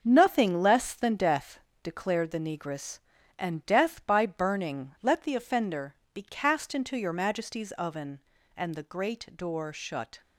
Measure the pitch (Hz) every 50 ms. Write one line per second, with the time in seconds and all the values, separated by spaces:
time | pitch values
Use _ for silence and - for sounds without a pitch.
0 | _ 226 247 302 370 381 - - 240 190 175 170 180 196 226 247 - - - -
1 | - 233 220 185 190 160 147 135 - - - - _ _ _ _ _ 165 - -
2 | - 190 180 170 170 160 165 165 160 160 156 147 - 143 139 143 - - - -
3 | _ _ _ _ _ _ _ - - 180 165 156 _ - 196 247 320 320 - -
4 | _ - 208 208 220 208 170 - 185 190 202 196 185 156 139 139 131 139 - _
5 | - 247 330 - - 302 277 233 - - 254 240 220 196 160 143 139 139 - _
6 | _ _ _ 202 202 _ - - - 285 311 302 - - - 277 254 - 277 247
7 | 208 175 165 175 185 208 208 - 220 - - 226 220 190 - - 175 170 151 156
8 | 147 143 139 139 _ _ _ _ _ _ _ - 175 170 160 156 147 _ - 180
9 | 190 214 233 226 - - 175 - 180 175 165 160 156 151 151 - - - 160 131
10 | 113 _ - - _ _ _